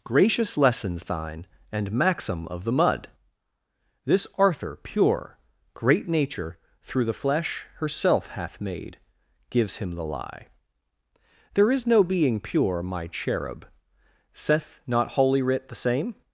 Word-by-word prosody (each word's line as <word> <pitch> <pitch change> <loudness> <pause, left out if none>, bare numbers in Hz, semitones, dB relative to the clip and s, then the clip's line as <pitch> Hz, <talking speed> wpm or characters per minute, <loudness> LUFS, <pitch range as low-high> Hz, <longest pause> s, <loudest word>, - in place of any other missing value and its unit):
Gracious 205 - +3
lessons 110 - +2
thine 80 -2 -6 0.3
And 105 -2 -3
maxim 105 - 0
of 90 0 -8
the 115 - -2
mud! 130 - +2 1.0
'This 195 - +3
Arthur 195 -6 +2
pure! - - 0 0.4
Great 140 - +2
Nature 140 - -2 0.2
through 125 -2 -1
the 115 - -1
flesh 140 +7 -2
herself 155 -1 +1
hath - - -9
made 95 -5 -7 0.5
Gives 115 -4 +2
him 95 -5 -5
the 85 -1 -6
lie! 75 0 -8 1.1
There 205 +3 +6
is 260 -2 +1
no 230 -3 +7
being 155 - +1
pure, 90 -2 0
My 90 -2 -5
cherub; 85 - -4 0.7
saith 155 +1 -1
not 120 -2 +1
Holy 135 0 +3
Writ 130 +1 -1
the - - -12
same? 135 - 0
125 Hz, 130 wpm, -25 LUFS, -, 1.1 s, no